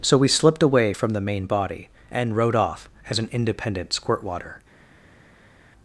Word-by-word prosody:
So 145 - +5
we 135 +1 +5
slipped 160 +4 +5
away 125 -9 +4
from 115 +3 -2
the 105 - -2
main 100 -1 -4
body 100 -1 -4 0.2
and 120 -3 -3
rode 115 +1 +2
off 110 - -1 0.2
as 115 - 0
an 110 - -4
independent 110 -6 -4
squirtwater. - - -4
115 Hz, 155 wpm, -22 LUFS, 100-125 Hz, 0.2 s, So